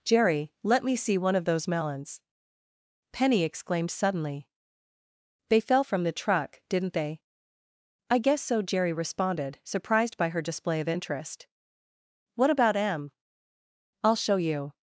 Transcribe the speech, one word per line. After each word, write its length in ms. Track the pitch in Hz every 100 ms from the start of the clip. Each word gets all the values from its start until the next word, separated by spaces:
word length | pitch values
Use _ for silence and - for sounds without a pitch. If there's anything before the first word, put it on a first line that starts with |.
"Jerry, 500 | - 226 214 151 151 _
let 200 | 202 254
me 120 | 262
see 220 | 247 - 190
one 180 | 185
of 100 | 190
those 220 | 170 165 175
melons!" 540 | 170 156 139 139 - _ _ _ _ _ _ _ _ _
Penny 320 | - 262 226
exclaimed 480 | 160 - - 170 170
suddenly. 560 | - 196 185 151 143 - _ _ _ _ _ _ _ _ _ _
"They 100 | 220
fell 240 | - 254
from 200 | 277 185
the 80 | 170
truck, 500 | - - 175 139 - _
didn't 240 | 185 185
they?" 280 | 170 151 160 _ _ _ _ _ _ _ _ _
"I 80 | 247
guess 240 | 254 294
so," 200 | - 226
Jerry 320 | 190 185 180
responded, 680 | 160 165 - 185 170 139 135
surprised 540 | - 196 - 220 233 -
by 120 | 165
her 120 | 170
display 400 | 160 - - 160
of 60 | 151
interest. 600 | 170 - 143 156 - - _ _ _ _ _ _ _ _
"What 140 | - 277
about 260 | 285 233
'em?" 360 | 202 208 160 147 _ _ _ _ _ _ _ _ _
"I'll 120 | 214
show 220 | 226 - 196
you." 360 | 165 147 143 _ _